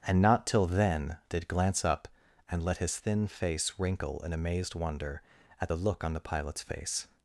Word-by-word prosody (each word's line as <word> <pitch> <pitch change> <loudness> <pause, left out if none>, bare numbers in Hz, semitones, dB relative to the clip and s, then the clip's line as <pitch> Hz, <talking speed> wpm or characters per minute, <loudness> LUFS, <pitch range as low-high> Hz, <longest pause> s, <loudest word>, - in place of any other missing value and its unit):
And 95 -1 +5
not 110 +4 +7
till 105 -5 +5
then 90 -5 +2
did 85 0 -3
glance 90 +2 +2
up - - +1 0.4
and 85 -1 -2
let 90 +1 0
his 90 -1 0
thin 105 -1 0
face 85 -5 -1
wrinkle 95 0 -2
in 85 - -4
amazed 85 +3 -2
wonder 75 -4 -4 0.4
at - - -3
the 85 - 0
look 95 0 -1
on 80 0 -1
the 80 - -4
pilot's 75 -2 -4
face. - - -3
90 Hz, 190 wpm, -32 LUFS, 80-95 Hz, 0.4 s, not